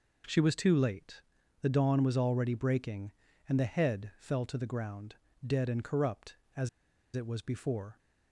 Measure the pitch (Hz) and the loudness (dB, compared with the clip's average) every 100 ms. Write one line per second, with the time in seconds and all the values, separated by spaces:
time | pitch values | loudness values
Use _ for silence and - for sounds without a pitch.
0 | _ _ - - 156 - 190 156 127 95 | _ _ 0 4 4 4 4 4 2 -2
1 | - - _ _ _ _ 143 139 135 139 | -14 -20 _ _ _ _ 2 4 4 4
2 | 131 127 123 123 120 117 131 131 123 101 | 2 2 2 2 0 0 0 0 -2 -8
3 | 101 _ _ _ - 135 131 - 156 101 | -10 _ _ _ -2 0 0 2 0 0
4 | 104 - - 139 120 127 120 120 107 101 | -8 -16 -6 -4 -4 -6 -4 -4 -6 -8
5 | 107 - _ _ 123 135 123 120 - 143 | -14 -18 _ _ -2 0 0 -2 -2 0
6 | 143 101 - - _ - 127 _ _ _ | 0 -2 -16 -20 _ -8 -8 _ _ _
7 | _ 127 113 117 - 120 147 117 101 - | _ -8 -6 -6 -4 -4 -4 -4 -6 -16
8 | _ _ _ | _ _ _